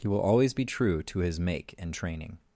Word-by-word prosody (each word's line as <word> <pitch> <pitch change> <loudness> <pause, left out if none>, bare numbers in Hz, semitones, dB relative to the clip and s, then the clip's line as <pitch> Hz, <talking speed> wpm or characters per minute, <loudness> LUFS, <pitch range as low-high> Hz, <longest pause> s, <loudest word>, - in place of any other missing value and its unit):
He - - -3
will 100 0 +2
always 120 +6 +5
be 130 0 0
true 95 -11 0
to 95 - -6
his 85 -2 -1
make 85 -3 -3
and 85 -2 -8
training. 80 -2 -7
90 Hz, 235 wpm, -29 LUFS, 85-115 Hz, -, always